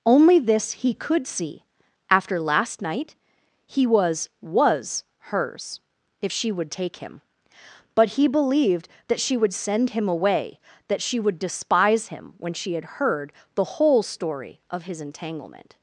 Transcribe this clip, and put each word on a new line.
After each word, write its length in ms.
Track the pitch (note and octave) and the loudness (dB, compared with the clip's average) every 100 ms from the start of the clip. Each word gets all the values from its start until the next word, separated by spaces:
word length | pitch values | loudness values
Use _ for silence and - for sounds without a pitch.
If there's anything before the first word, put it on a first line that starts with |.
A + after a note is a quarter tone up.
Only 340 | - C4+ D#4+ F4+ | 6 8 8 6
this 320 | A3+ G#3+ - | 4 0 0
he 220 | - C4 | -4 -4
could 320 | - - D#4+ B3+ | -4 -2 -2 -2
see: 340 | - D#3+ - _ _ _ _ _ | -8 -8 -10 _ _ _ _ _
after 300 | F#3+ - F3+ | 0 0 -4
last 420 | D#3 D3+ A#3 - | 0 0 0 -6
night, 340 | F3 F3+ D#4 _ _ _ _ _ _ | -6 -6 -8 _ _ _ _ _ _
he 180 | - | -2
was 440 | B3 A3 F3 D#3+ - _ | 2 4 2 -2 -8 _
was 640 | E3 F#3 C#4 D3 - - _ _ | -4 2 2 2 -4 -12 _ _
hers, 540 | - G3+ C3+ - - - _ _ _ _ | -6 -4 -4 -8 -16 -16 _ _ _ _
if 100 | F#3+ | -6
she 220 | - A3+ | -4 -4
would 180 | F#3 D#3 | -4 -6
take 260 | - F3+ - | -6 -8 -8
him. 240 | G2 G2 _ _ _ _ - - _ - | -16 -16 _ _ _ _ -20 -20 _ 2
But 140 | A3+ | 2
he 180 | C4+ C#4+ | 4 2
believed 580 | C#4+ C#4 C#4+ B3 F3 - _ - | 4 2 2 2 0 -4 _ -4
that 100 | - | -4
she 180 | - B3+ | 0 2
would 160 | G#3+ | 0
send 360 | - - G#3+ B3 | 0 -2 0 0
him 180 | A3 G3+ | 0 -2
away, 540 | E3+ G3 F3 A2 - _ - _ | 0 2 0 -4 -14 _ -20 _
that 140 | G3 | -4
she 180 | - A#3+ | -2 -2
would 180 | G#3 E3 | -2 -2
despise 720 | F#3 - - F3+ G3+ A3 - | -8 -8 0 2 4 2 -2
him 280 | - D#2 - | -14 -16 -10
when 160 | E3+ | -8
she 220 | E3+ G3 | -8 -6
had 240 | E3 D#3+ - | -6 -8 -4
heard 340 | B3 D3+ C#3+ _ _ - | -2 -2 -6 _ _ -4
the 220 | F#3+ - | -4 2
whole 220 | D4+ B3+ | 4 4
story 600 | - - E3 C#3 G2+ - _ | 0 -6 -6 -6 -10 -18 _
of 140 | F3+ | -12
his 160 | F3 D#3+ | -10 -10
entanglement. 760 | D3 - D#3+ D#3+ G2+ A1 - _ | -10 -10 -10 -10 -12 -20 -20 _